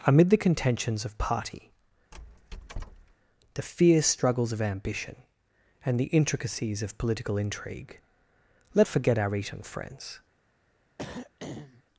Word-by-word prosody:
Amid 160 +6 +7
the 215 - +8
contentions 125 - 0
of 105 -3 -11
party, - - -5 1.8
the - - -6
fierce 170 -3 +4
struggles 125 -4 +2
of 110 0 -5
ambition, 105 0 -5 0.7
and 125 -2 0
the 130 +3 -2
intricacies 130 -8 0
of 105 +1 -8
political 115 -2 -3
intrigue, 105 0 -7 0.7
let 215 +1 +7
forget 125 -3 +1
our 100 -1 -1
Eton 100 -1 -6
friends. - - -12
120 Hz, 105 wpm, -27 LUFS, 105-145 Hz, 1.8 s, the